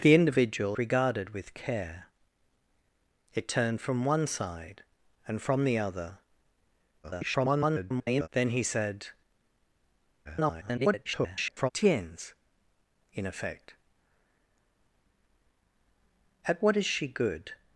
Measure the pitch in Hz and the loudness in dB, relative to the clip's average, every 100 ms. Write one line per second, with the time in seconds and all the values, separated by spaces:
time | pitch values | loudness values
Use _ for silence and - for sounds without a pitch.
0 | 151 160 165 135 120 - 101 107 117 127 | 10 8 8 4 2 0 -2 -2 0 2
1 | 131 117 98 104 - - - 117 85 85 | 2 0 -6 -8 -10 -10 -4 -4 -4 -10
2 | - _ _ _ _ _ _ _ _ _ | -20 _ _ _ _ _ _ _ _ _
3 | _ _ _ - - - 117 113 - 123 | _ _ _ -6 -2 0 0 0 -2 -2
4 | 131 156 151 - 95 85 82 98 - _ | 0 0 0 -2 -6 -6 -12 -16 -20 _
5 | _ _ - 110 - 135 135 113 104 92 | _ _ -6 -4 0 2 2 2 0 -4
6 | 85 95 _ _ _ _ _ _ _ _ | -10 -12 _ _ _ _ _ _ _ _
7 | - 90 - - 131 143 147 156 92 127 | -10 -6 -2 0 2 2 2 0 -2 -4
8 | 123 131 80 127 123 120 110 117 104 101 | 0 -2 0 0 2 0 0 0 -2 -4
9 | - - _ _ _ _ _ _ _ _ | -14 -18 _ _ _ _ _ _ _ _
10 | _ _ - - 156 82 101 123 190 202 | _ _ -10 -2 -2 -2 -6 0 0 0
11 | - - 123 - - - 131 - 202 135 | -6 -4 -2 -2 -6 -2 -4 2 2 2
12 | 82 82 - - _ _ _ _ _ _ | -4 -14 -16 -18 _ _ _ _ _ _
13 | _ - 95 - 95 80 - - _ _ | _ -6 -6 -6 -8 -8 -18 -20 _ _
14 | _ _ _ _ _ _ _ _ _ _ | _ _ _ _ _ _ _ _ _ _
15 | _ _ _ _ _ _ _ _ _ _ | _ _ _ _ _ _ _ _ _ _
16 | _ _ _ _ - 170 214 208 185 - | _ _ _ _ -4 2 4 2 0 -2
17 | 143 - 117 78 - - _ | -4 0 0 -2 -10 -18 _